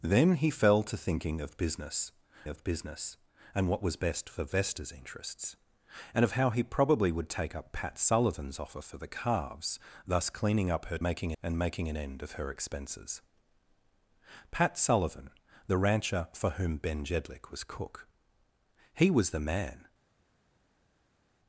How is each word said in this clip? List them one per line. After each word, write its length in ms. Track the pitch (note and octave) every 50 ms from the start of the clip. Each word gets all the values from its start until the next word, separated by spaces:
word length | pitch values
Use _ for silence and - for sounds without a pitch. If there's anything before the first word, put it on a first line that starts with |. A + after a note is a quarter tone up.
Then 340 | - E2+ G2 A2 D3+ F#3 F3+
he 140 | C3+ D3 D#3+
fell 340 | - - - G#2 G#2 G#2+ G#2+
to 140 | - -
thinking 440 | - - - E2 D2+ - D#2+ D#2 D#2+
of 160 | D2+ - -
business 540 | - F2 D#2+ - - D2+ D2 - - - - _ _ _ _ _ - - D2+
of 160 | D2 - _
business, 520 | F#2 E2+ D#2+ - D#2+ D2 - - - - _ _ _ _ _ - -
and 160 | - G2 F#2+ F2+
what 140 | F#2 -
was 140 | G2+ F2 D#2
best 320 | - - E2+ D2+ - - -
for 140 | - -
Vesta's 480 | D#2 C#2 - F#2+ G2 - - - D2 -
interests, 640 | - C2+ C2 - - - - - - - - - - _ _ _ _ _ _ _ - - - - -
and 100 | A2 A#2
of 80 | G2+
how 160 | - B2+ C3 B2+
he 140 | G#2+ A#2+
probably 480 | A#2+ - - - C#3 C3 D#3 A#2 G#2 F2+
would 180 | D#2+ E2 D#2+ -
take 260 | - - E2+ D#2+ -
up 180 | D#2+ - -
Pat 260 | - - - - - -
Sullivan's 600 | - - A2+ A2+ B2 G#2+ - - C#2+ C2+ C2+ -
offer 220 | D2 - - D2+
for 160 | - - -
the 100 | C#2+ D#2
calves, 720 | - - - - A#2+ A#2 G2 C#2+ - - E2 - - - - - - - - -
thus 220 | - F2+ F2 - -
cleaning 420 | - - - G#2 G#2+ A2 F#2+ F2+
up 160 | E2+ D#2 -
her 120 | - E2+ D#2+
making 300 | E2+ F2 E2+ - - E2+ D#2 _
and 160 | - E2+ E2+ E2
making 300 | F2 E2+ - - F2 D#2
an 80 | D2+
end 260 | D2+ D2 C#2 C2+ C2
of 100 | C#2+ -
her 180 | - - D2 C2+
expenses. 720 | C#2 - - - - C#2+ C#2 - - - - - - - _ _ _ _ _ _ _ _ _ _ _ _ _ _ _ _ _ _ _ _ _ - - - - -
Pat 240 | - - F3 - -
Sullivan, 540 | - - - B2 G#2 F2 D2+ - C#2+ C2 C2+ _ _ _ _ - - -
the 100 | - F#2+
rancher 520 | F#2 F#2+ G2+ G#2+ G#2+ - - G2+ F2 E2 -
for 180 | - - - F#2+
whom 260 | D#2+ - F#2 E2+ D#2+
Ben 280 | D2 - E2+ D#2 D2+ D2
Jedlick 460 | C#2+ F2 E2 - - - - - -
was 140 | - - -
cook; 420 | - - - E2 - - - - _ _ _ _ _ _ _ _ _ _ _ _ _ _ _ _ _ _
he 160 | - E3 G3
was 200 | F3 B2 F#2 -
the 100 | - D#2
man. 480 | D2+ D2+ E2 G2 F#2+ C2 - - - - _ _ _ _ _ _ _ _ _ _ _ _ _ _ _ _ _ _ _ _ _ _ _ _ _ _ _ _ _ _ _